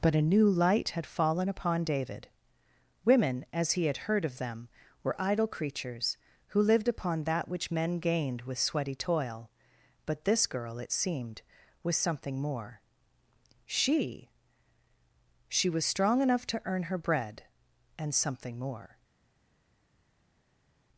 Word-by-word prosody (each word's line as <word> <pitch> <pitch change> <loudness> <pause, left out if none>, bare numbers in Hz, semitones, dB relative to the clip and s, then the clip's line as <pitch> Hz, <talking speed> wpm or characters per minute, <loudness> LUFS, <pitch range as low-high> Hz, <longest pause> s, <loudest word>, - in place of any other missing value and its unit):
But 165 -1 +4
a 155 - +5
new 205 +7 +6
light 185 +3 +4
had 165 -2 -5
fallen 165 +2 +1
upon 175 -3 -1
David. 140 -5 -3 0.8
Women, 180 - +5
as 170 -1 +2
he 180 -3 0
had 145 -3 0
heard 210 -5 0
of 130 -4 -6
them, 120 -2 -7 0.4
were - - -1
idle 205 +4 +2
creatures 135 - -3 0.3
who 205 - +3
lived 220 +2 +4
upon 175 -9 -1
that 160 +2 -1
which 180 -1 -4
men 165 +1 -1
gained 160 -8 -1
with 130 +1 -7
sweaty 140 -3 0
toil, 125 -8 -2 0.6
but 155 +1 -5
this 220 +3 +5
girl, 120 -2 -7
it 120 - -9
seemed, 125 - -2 0.4
was 170 -1 +1
something 140 -6 -1
more. 120 -7 -6 0.8
She - - +1 1.2
She 180 - +3
was 165 -2 0
strong 215 +7 +3
enough 250 -2 +2
to 225 - -2
earn 185 -1 -2
her 185 +2 -3
bread, 145 -11 -2 0.5
and 150 -2 -4
something 125 -4 0
more. 130 -3 -9
160 Hz, 135 wpm, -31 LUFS, 130-185 Hz, 1.2 s, new